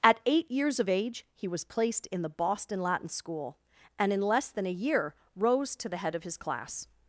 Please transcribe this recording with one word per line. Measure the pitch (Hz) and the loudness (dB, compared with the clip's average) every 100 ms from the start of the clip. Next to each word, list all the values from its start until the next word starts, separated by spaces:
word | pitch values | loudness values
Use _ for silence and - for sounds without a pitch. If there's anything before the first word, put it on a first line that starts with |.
At | 226 226 | 6 6
eight | 247 311 - | 4 2 2
years | 262 294 262 | 0 0 2
of | 196 | 2
age, | 190 233 233 - _ | 2 0 -6 -16 _
he | 190 | -4
was | 170 - | -4 -4
placed | - 233 - - | 0 0 -2 -6
in | 180 | -4
the | 160 | -4
Boston | - 170 202 - 196 | -2 -2 -2 -4 -2
Latin | 180 180 175 | 0 -2 -4
School, | - - 160 131 - _ _ - - | -10 -8 -8 -8 -12 _ _ -20 -2
and | 202 | 0
in | 196 | 2
less | 196 233 - | 4 2 0
than | - 185 | -4 -4
a | |
year | 180 254 294 147 - _ 185 | -2 0 0 0 -8 _ 0
rose | 226 254 277 - | 2 2 0 -8
to | 208 | -8
the | 170 | -4
head | 180 165 | -4 -4
of | |
his | 170 - | -8 -8
class. | - 120 - - - _ | -6 -6 -6 -12 -14 _